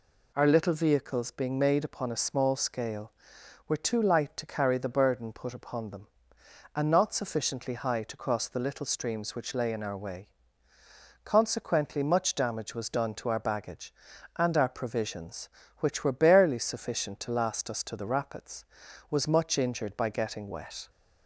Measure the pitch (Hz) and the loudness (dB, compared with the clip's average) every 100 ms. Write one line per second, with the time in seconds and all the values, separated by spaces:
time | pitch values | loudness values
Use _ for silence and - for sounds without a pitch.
0 | _ _ _ 143 147 160 175 156 160 143 | _ _ _ 2 6 6 4 2 2 2
1 | - 123 117 - 127 131 143 143 - - | 2 -4 -4 -4 -4 2 2 2 -2 -6
2 | 123 117 - 139 135 135 - - 117 107 | -4 -2 -2 0 0 0 -4 -4 -4 -6
3 | 107 _ - - - - - 156 - 240 | -10 _ -20 -20 -20 -20 -6 -4 0 2
4 | 214 165 143 - - - 135 127 123 135 | 4 4 2 -8 -10 0 2 2 0 2
5 | 135 127 117 - 127 123 - 120 110 98 | 2 2 -6 -8 -10 -10 -8 -8 -8 -12
6 | 101 _ _ _ - - - 147 151 165 | -16 _ _ _ -20 -20 -8 -2 4 4
7 | 214 - 196 156 - 131 - 120 131 120 | 4 -2 -4 -2 -2 -4 -6 -4 -2 -2
8 | 110 - - 117 - 127 127 - 139 - | -4 -8 -2 -2 0 -4 -4 -4 -6 -4
9 | 123 110 107 123 - 127 117 110 104 98 | -4 -4 -6 -8 -6 -4 -2 -2 -4 -6
10 | 101 92 101 _ _ _ _ _ - - | -8 -10 -12 _ _ _ _ _ -20 -20
11 | - _ - 208 226 - - 160 147 143 | -20 _ 2 4 4 -4 0 0 0 -2
12 | 143 180 - - 123 113 107 117 110 120 | 2 2 2 0 -2 -2 -6 -8 -4 -2
13 | 113 104 120 113 113 107 - 82 - _ | -2 -2 -2 -2 -2 -4 -6 -14 -16 _
14 | - - - - 170 156 131 - 123 120 | -20 -20 -14 0 2 4 2 0 -4 -2
15 | 107 - 82 - - - - _ 147 - | -2 -6 -12 -14 -16 -20 -20 _ -2 0
16 | 147 127 160 190 175 120 - 117 - 113 | -2 4 8 8 8 2 -4 -6 -6 -6
17 | - 98 - 120 113 - - 110 - 104 | -6 -8 -4 0 0 -2 -6 -8 -8 -8
18 | 101 135 139 - - - _ - - - | -2 -2 -4 -14 -14 -18 _ -20 -20 -20
19 | - 147 151 160 160 - 127 120 107 - | -2 -2 4 2 2 0 0 -2 -6 -2
20 | 113 110 110 - 101 85 - - - _ | -2 0 -4 -6 -8 -10 -10 -14 -16 _
21 | _ _ | _ _